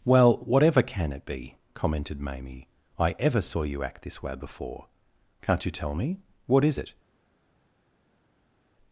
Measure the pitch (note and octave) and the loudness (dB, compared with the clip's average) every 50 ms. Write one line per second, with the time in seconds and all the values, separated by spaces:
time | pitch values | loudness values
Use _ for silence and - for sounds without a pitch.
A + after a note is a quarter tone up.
0 | - B2 B2+ C3 B2 A#2+ A2+ - - A#2+ A#2+ C#3 D3+ E3 C#3+ C#3 - - - G2+ | 4 6 6 8 8 6 6 4 0 0 2 4 4 6 4 4 2 2 -2 -2
1 | E2+ D2+ C#2 C2+ _ - C#2+ C2 B1 C2 - _ _ _ _ - - D#2+ D#2 D2+ | -2 -2 -4 -8 _ -8 -8 -8 -8 -14 -18 _ _ _ _ -2 -2 0 0 0
2 | D2 - D#2 C#2 C#2 C#2 C2+ C2 C2+ C2 C2 C2 - _ _ _ _ _ _ - | -4 -6 -8 -8 -8 -8 -8 -8 -10 -12 -14 -16 -18 _ _ _ _ _ _ -2
3 | E2+ E2+ F#2 - B2 D3+ A#2+ A2+ F#2+ - - E2+ D2+ D2 C#2 C#2 C#2 C2 - - | -2 0 0 0 -2 0 0 0 -2 0 -4 -4 -4 -4 -4 -6 -6 -8 -8 -12
4 | - - - - - C#2+ C2 C2 - - - - C#2 B1 B1 - - _ _ _ | -14 -14 -12 -10 -10 -10 -10 -10 -12 -14 -12 -10 -10 -10 -10 -12 -16 _ _ _
5 | _ _ _ _ _ _ _ _ - - F2+ - - F2+ - - - D2 D2 D2+ | _ _ _ _ _ _ _ _ -2 -2 -2 0 0 -6 -6 -4 -6 -4 -2 -2
6 | G#2+ D#3 F#3+ - _ _ _ _ _ - B2+ C3+ C#3+ D#3 C#3 - - - _ _ | -2 -4 -4 -8 _ _ _ _ _ 2 2 4 4 2 0 -2 -6 -10 _ _
7 | _ _ _ _ _ _ _ _ _ _ _ _ _ _ _ _ _ _ _ _ | _ _ _ _ _ _ _ _ _ _ _ _ _ _ _ _ _ _ _ _
8 | _ _ _ _ _ _ _ _ _ _ _ _ _ _ _ _ _ _ | _ _ _ _ _ _ _ _ _ _ _ _ _ _ _ _ _ _